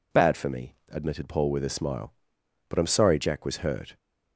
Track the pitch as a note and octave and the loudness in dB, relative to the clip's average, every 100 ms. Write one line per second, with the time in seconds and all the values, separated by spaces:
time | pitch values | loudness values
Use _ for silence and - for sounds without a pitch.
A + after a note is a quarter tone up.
0 | _ D3+ E2 C#2+ C#2+ B1+ B1+ _ _ D#2 | _ 4 4 2 -4 -6 -10 _ _ -6
1 | D2+ D2 D2 D#2 D2 C#2+ C2+ - C#2+ B1 | -4 -6 -4 0 0 0 -4 -4 -6 -6
2 | G#1+ _ _ _ _ _ _ - E2+ - | -10 _ _ _ _ _ _ -2 0 4
3 | G#2 D2+ F2 D2 C#2+ - D#2+ A1 - - | 4 4 0 -4 -6 -4 -4 -4 -10 -18
4 | _ _ _ | _ _ _